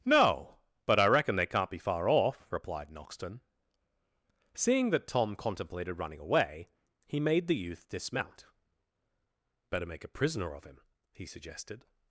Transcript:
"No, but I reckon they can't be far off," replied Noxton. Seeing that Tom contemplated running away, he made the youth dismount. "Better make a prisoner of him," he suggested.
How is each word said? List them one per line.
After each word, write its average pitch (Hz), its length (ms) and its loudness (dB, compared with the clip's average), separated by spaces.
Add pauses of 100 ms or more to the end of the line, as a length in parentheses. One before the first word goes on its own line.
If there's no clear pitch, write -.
"No, 175 520 4 (300)
but 107 140 6
I 101 60 8
reckon 117 300 4
they 90 100 2
can't 95 240 0
be 92 80 -10
far 87 320 0
off," 131 420 2
replied 78 380 -6
Noxton. 87 520 -12 (1120)
Seeing 254 340 2
that 165 180 0
Tom 110 280 0
contemplated 90 640 -6
running 78 220 -8
away, 82 500 0 (360)
he 147 140 -4
made 160 280 0
the 170 80 2
youth 87 320 -8
dismount. - 580 -8 (1200)
"Better 90 160 -2
make 82 180 -12
a - 60 -14
prisoner 117 440 -4
of 73 120 -14
him," 71 160 -20 (320)
he 95 120 -14
suggested. 80 600 -14 (240)